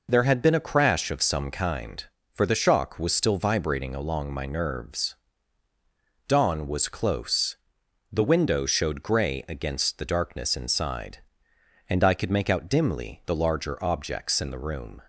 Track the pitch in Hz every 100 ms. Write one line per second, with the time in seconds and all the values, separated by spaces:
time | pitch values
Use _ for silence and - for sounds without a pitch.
0 | - 120 127 127 156 160 - 147 143 85
1 | - 73 - 71 69 - 92 69 57 50
2 | - _ _ - 101 110 - 123 71 -
3 | 85 - 113 98 101 110 78 69 65 67
4 | 76 80 71 69 67 78 82 64 58 -
5 | - - _ _ _ _ _ _ _ _
6 | _ _ - 143 110 80 71 73 - -
7 | 110 67 57 - - - _ _ _ _
8 | _ 107 107 170 160 73 69 - 80 71
9 | - 113 87 67 - 73 78 67 - -
10 | 87 87 85 - - 69 60 - 76 60
11 | 50 - _ _ _ _ _ _ _ 92
12 | 95 92 95 101 98 92 - 143 147 67
13 | 55 - - 80 80 80 73 69 90 78
14 | - 58 - - 69 65 73 71 57 -